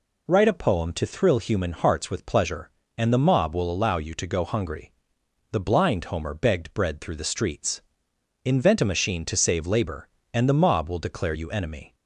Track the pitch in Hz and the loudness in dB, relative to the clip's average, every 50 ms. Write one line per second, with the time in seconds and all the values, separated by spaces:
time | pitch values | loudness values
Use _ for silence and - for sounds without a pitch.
0 | _ _ _ _ _ - 170 196 214 220 185 - - 131 98 85 82 85 82 - | _ _ _ _ _ 2 4 6 6 4 2 2 2 2 2 2 0 -2 -2 -2
1 | - - - - 196 185 139 113 - - 113 95 92 87 85 - - 147 90 - | -4 -4 -2 2 4 4 4 4 2 0 0 0 0 -2 -2 0 2 2 2 2
2 | - - 98 90 _ - - 113 90 80 85 76 71 _ _ _ _ _ _ - | -2 -8 -8 -8 _ 0 2 2 2 2 -4 -8 -10 _ _ _ _ _ _ -2
3 | 110 117 120 123 139 180 185 120 85 78 80 87 87 87 87 92 110 110 92 82 | 0 2 2 4 4 4 4 4 2 0 -2 -2 -2 -2 -2 0 0 0 0 -2
4 | 78 78 80 - - 85 95 92 85 - - 110 95 85 76 - - _ _ _ | -4 -6 -8 -8 -6 -2 -2 -2 -2 -2 -2 -4 -4 -4 -6 -10 -12 _ _ _
5 | _ _ _ _ _ _ _ _ _ _ - 107 92 - 110 147 190 175 117 85 | _ _ _ _ _ _ _ _ _ _ -6 -4 0 2 2 2 4 2 0 -2
6 | - - 98 82 78 76 76 80 - 120 98 87 80 - _ - 95 80 76 76 | -4 -6 -6 -6 -6 -6 -6 0 0 0 0 0 -4 -10 _ -2 -2 -2 -2 -6
7 | - - 82 76 76 - - - 120 87 71 - - - - - _ _ _ _ | -10 -10 -8 -8 -6 -8 -4 -2 -2 -2 -4 -4 -8 -8 -8 -8 _ _ _ _
8 | _ _ _ _ _ _ _ _ _ 127 131 131 127 185 226 - 143 101 85 - | _ _ _ _ _ _ _ _ _ 0 0 4 4 4 4 4 2 0 0 0
9 | - - 92 82 80 - - - - - 90 82 76 87 101 120 107 - 73 65 | -2 -2 -2 -4 -4 -4 -2 0 0 0 0 0 0 0 0 0 0 -2 -6 -12
10 | - _ _ _ _ _ - 117 120 135 139 147 175 180 113 82 78 80 87 85 | -16 _ _ _ _ _ -2 0 2 4 4 4 4 4 4 2 0 -2 -6 -4
11 | - 95 - - - 85 78 78 80 - 104 104 90 80 78 69 - - _ _ | -4 -6 -6 -4 -4 -2 -2 -4 -6 -6 -4 -4 -4 -6 -8 -12 -16 -20 _ _
12 | _ | _